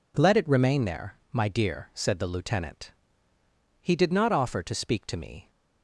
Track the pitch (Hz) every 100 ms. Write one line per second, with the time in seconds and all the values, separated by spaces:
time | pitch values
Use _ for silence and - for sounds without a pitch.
0 | _ - 170 208 147 131 127 143 107 78
1 | 104 - _ 120 104 107 101 73 - -
2 | - 92 92 90 - 104 76 - - _
3 | _ _ _ _ _ _ _ _ - 170
4 | 175 190 226 170 127 101 - - - 117
5 | - 90 62 73 _ _ _ _